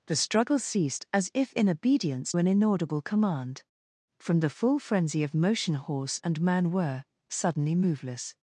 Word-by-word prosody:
The 160 - -1
struggle 230 - +3
ceased 175 - -2
as 195 -1 +1
if 265 -1 -1
in 215 -5 +3
obedience 165 - 0
an 175 0 +3
inaudible 190 -6 +2
command. 155 -11 -2 0.5
From 170 -1 +1
the 155 -2 +1
full 250 - +1
frenzy 165 - 0
of 150 0 -4
motion 180 +1 +1
horse 135 -1 -4
and 165 -2 -2
man 180 0 +2
were 150 -8 -2 0.2
suddenly 160 -4 -1
moveless. 135 -9 -2
170 Hz, 155 wpm, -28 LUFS, 150-200 Hz, 0.5 s, struggle